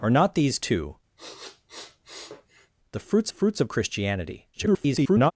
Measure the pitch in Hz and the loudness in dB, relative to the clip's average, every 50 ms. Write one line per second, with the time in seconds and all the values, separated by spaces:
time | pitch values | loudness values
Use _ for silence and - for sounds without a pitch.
0 | 104 110 120 143 180 196 - 175 147 135 120 - - - 120 87 76 73 - _ | 2 4 4 4 4 4 2 2 0 2 0 -4 -2 -2 -2 -2 -2 -6 -12 _
1 | _ _ _ _ - - - - - - - _ _ _ - - - - _ _ | _ _ _ _ -20 -20 -18 -18 -20 -20 -20 _ _ _ -20 -20 -20 -20 _ _
2 | _ - - - - - - - _ _ _ _ _ _ _ _ _ _ - 107 | _ -20 -20 -18 -18 -18 -20 -20 _ _ _ _ _ _ _ _ _ _ -14 -14
3 | - - - 214 220 - - - - 220 208 - 143 - - 120 104 - - - | -4 2 2 2 2 0 -4 0 0 0 0 0 -4 -2 0 -2 -2 -2 -4 -4
4 | 101 101 101 95 85 - - - _ _ _ - - 208 196 - - 143 127 175 | -2 -2 -2 -4 -6 -8 -10 -14 _ _ _ -4 2 2 2 2 2 -2 0 0
5 | 143 - 190 220 135 156 _ | 2 2 4 4 4 4 _